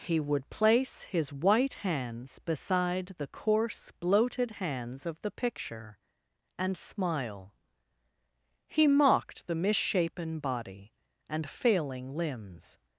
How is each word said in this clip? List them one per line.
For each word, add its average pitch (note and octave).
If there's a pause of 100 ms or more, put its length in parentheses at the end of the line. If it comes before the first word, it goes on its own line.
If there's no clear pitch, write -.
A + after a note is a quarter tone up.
He E3
would C#3+
place A#3
his D#3+
white G3 (100)
hands B2+
beside F3+
the F#3
coarse -
bloated A#3
hands C3
of E3
the G#3
picture, A2+ (600)
and F#3
smile. B2 (1120)
He D#4
mocked C#4
the E3+
misshapen E3+
body A2+ (360)
and D#3
failing C#3
limbs. A2+ (200)